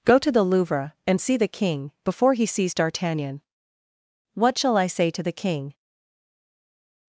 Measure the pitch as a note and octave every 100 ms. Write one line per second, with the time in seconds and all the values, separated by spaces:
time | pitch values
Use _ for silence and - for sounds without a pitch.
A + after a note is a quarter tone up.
0 | - B3+ D#4 A#3 F#3 F#3 F3 C#3+ C#3+ _
1 | - F#3 - B3+ G3+ - F#3+ C#3+ C#3+ _
2 | - - B3+ B3 A3 - F#3 - D#3+ -
3 | F3 D#3+ C#3 C#3 _ _ _ _ _ _
4 | _ _ _ - A#3+ B3+ C4+ G#3+ F#3 -
5 | E3+ - E3+ - G3 D3+ C#3 - _ _
6 | _ _ _ _ _ _ _ _ _ _
7 | _